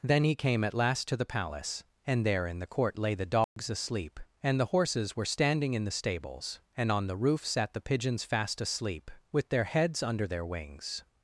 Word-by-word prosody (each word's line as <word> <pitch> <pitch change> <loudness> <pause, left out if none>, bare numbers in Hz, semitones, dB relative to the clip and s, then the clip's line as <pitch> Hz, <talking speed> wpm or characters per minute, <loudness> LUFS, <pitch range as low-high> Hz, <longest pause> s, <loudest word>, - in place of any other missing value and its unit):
Then 145 0 +6
he 155 0 +5
came 125 -6 +2
at 105 - 0
last 120 +2 +2
to 130 - 0
the 125 - -1
palace, 75 - -4 0.2
and 125 -5 +2
there 95 -5 +2
in 85 0 -7
the 90 - -7
court 120 -7 0
lay 105 0 +1
the 95 -2 -3
dogs 110 +3 +1
asleep; 100 -6 -3 0.2
and 135 -1 +3
the 125 - +1
horses 140 - +2
were 110 -3 -2
standing 145 -2 +3
in 110 - 0
the 100 - -3
stables; 90 -2 -4 0.2
and 120 -2 +1
on 100 -2 +2
the 95 0 -4
roof 145 +7 +2
sat 105 - 0
the - - -5
pigeons 130 -5 0
fast 110 -4 -1
asleep, - - -3 0.2
with 145 - +1
their 120 -5 +3
heads 160 +2 +2
under 110 -2 0
their 85 -2 -4
wings. 80 -5 -6
115 Hz, 215 wpm, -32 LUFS, 100-130 Hz, 0.2 s, Then